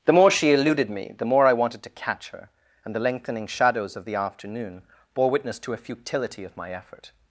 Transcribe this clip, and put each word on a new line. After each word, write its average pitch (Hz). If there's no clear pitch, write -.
The 156
more 190
she 156
eluded 143
me, 101
the 117
more 135
I 131
wanted 117
to -
catch -
her, -
and 110
the 110
lengthening 123
shadows 117
of 95
the 107
afternoon 101
bore 131
witness 120
to -
a 113
futility 123
of 90
my 90
effort. -